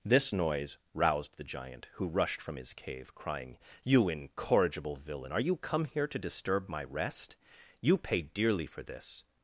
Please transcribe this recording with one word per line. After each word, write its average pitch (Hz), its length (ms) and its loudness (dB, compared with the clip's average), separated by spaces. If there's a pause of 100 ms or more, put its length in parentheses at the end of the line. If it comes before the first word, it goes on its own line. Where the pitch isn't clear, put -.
This 120 300 4
noise 76 460 0 (160)
roused 78 420 2
the 76 80 -10
giant, 65 500 -10
who 95 140 -2
rushed 87 320 0
from 78 160 -8
his 65 160 -10
cave, 65 420 -12
crying: 67 440 -8 (260)
"You 123 240 6
incorrigible 78 880 2
villain, 69 360 -8
are 90 80 2
you 165 180 0
come 160 260 -2
here 147 240 -2
to - 100 -6
disturb 95 520 -2
my 76 140 -4
rest? 73 520 -4 (460)
You 170 160 4
pay 95 240 0
dearly 98 440 0
for - 160 -12
this. - 440 -8 (180)